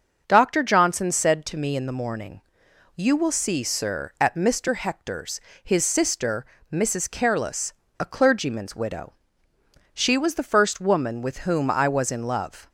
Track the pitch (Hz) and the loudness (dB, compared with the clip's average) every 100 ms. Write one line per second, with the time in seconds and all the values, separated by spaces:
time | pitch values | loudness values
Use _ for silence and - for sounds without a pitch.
0 | _ _ - 202 254 311 254 196 175 - | _ _ 4 4 6 0 4 4 4 2
1 | 185 - 165 156 - 160 143 139 131 127 | -2 2 2 2 -2 -6 -4 -2 -4 -4
2 | 120 113 101 92 _ _ _ _ _ - | -4 -6 -10 -16 _ _ _ _ _ -2
3 | 208 294 330 - - 160 117 - 107 87 | 0 2 0 -2 -2 -2 -2 -2 -2 -4
4 | 71 _ 143 165 202 240 - 240 196 - | -6 _ 0 2 0 0 -4 -4 -6 -8
5 | - 87 - - - - - 175 170 - | -10 -10 -10 -14 -14 -20 -2 0 2 0
6 | 330 - 120 107 - _ _ 156 220 185 | 0 0 -2 -4 -8 _ _ -2 -2 -2
7 | - - 240 190 110 - - _ _ _ | -6 0 0 2 -2 -6 -8 _ _ _
8 | 160 - 262 240 143 113 98 - 110 90 | -8 4 4 4 -2 -6 -10 -6 -6 -6
9 | - _ _ _ _ _ _ _ _ - | -12 _ _ _ _ _ _ _ _ -4
10 | - 262 320 320 269 214 208 - 185 180 | 0 2 0 -2 2 2 2 0 0 2
11 | 120 117 127 - 185 165 135 - 143 139 | 0 -4 -6 -4 -2 0 2 2 2 2
12 | 127 120 117 123 92 - - | -2 -4 -4 -4 -4 -12 -20